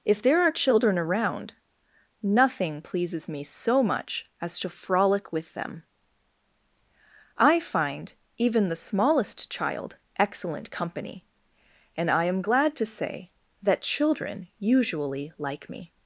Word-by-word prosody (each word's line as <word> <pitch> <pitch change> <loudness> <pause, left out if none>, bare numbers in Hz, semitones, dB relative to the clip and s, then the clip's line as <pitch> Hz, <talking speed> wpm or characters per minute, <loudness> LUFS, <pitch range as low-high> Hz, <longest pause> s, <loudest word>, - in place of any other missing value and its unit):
If 210 0 +2
there 285 +9 +5
are 335 -2 +5
children 230 - +3
around, 180 +6 -2 0.7
nothing 200 - +2
pleases 175 -1 -3
me 145 -3 -7
so 235 - +2
much 220 - -3
as 170 0 -1
to 185 - -4
frolic 195 +2 +1
with 160 0 -6
them. 165 - -8 1.5
I 335 +3 +6
find - - -3 0.2
even 230 -4 +2
the 165 - -2
smallest 245 - +1
child - - -5 0.2
excellent - - -1
company, - - -8 0.7
and 170 +1 0
I 165 +1 +3
am 185 +2 -1
glad 265 +9 +2
to 225 - 0
say 200 -4 -2 0.3
that 195 -2 +2
children 290 - 0
usually 160 - 0
like 140 0 -7
me. 170 - -13
200 Hz, 125 wpm, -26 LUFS, 170-245 Hz, 1.5 s, I